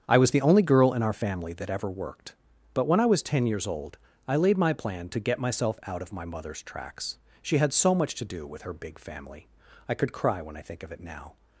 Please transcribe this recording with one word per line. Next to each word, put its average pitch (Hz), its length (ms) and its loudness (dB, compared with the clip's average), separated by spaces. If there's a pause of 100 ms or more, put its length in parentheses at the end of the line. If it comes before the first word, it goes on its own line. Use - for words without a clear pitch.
I 123 100 8
was 127 140 6
the 143 100 4
only 170 200 8
girl 131 320 6
in 120 100 0
our 110 100 0
family 90 400 -4
that 92 160 -8
ever 98 200 -4
worked, 92 460 -10 (380)
but 131 140 2
when 170 120 4
I 233 60 4
was 220 160 4
ten 131 240 0
years 107 220 -2
old 78 300 -6 (300)
I 131 80 0
laid 180 220 4
my 165 160 2
plan 90 360 -6
to - 100 -4
get 120 200 -2
myself 120 380 -2 (100)
out 92 140 -6
of 90 120 -10
my 87 120 -8
mother's 80 360 -10
tracks. - 560 -12 (240)
She - 160 -2
had 143 160 2
so 185 220 4
much 170 200 -2
to 117 100 -6
do 87 200 -8
with 76 160 -12
her 87 120 -10
big 80 260 -12
family. 71 480 -14 (420)
I 123 40 -2
could 131 200 -2
cry 101 280 -2
when 78 140 -12
I 76 60 -12
think - 220 -12
of 80 80 -14
it - 100 -14
now. 78 320 -14 (260)